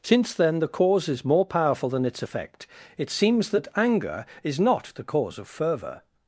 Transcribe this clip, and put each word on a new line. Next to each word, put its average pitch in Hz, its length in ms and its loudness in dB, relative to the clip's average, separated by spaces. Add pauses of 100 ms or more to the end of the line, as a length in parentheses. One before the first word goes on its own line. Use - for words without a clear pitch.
Since 233 300 4
then 165 260 2
the 160 80 0
cause 185 400 2
is 135 160 -4
more 165 220 2
powerful 151 440 0
than 127 160 -2
its - 180 -4
effect, - 460 -10 (300)
it 151 140 -6
seems 220 400 2
that - 240 0
anger 175 500 -2 (200)
is 143 120 -4
not 208 380 0
the - 80 -12
cause 120 340 -2
of 101 120 -16
fervor. 127 540 -6 (240)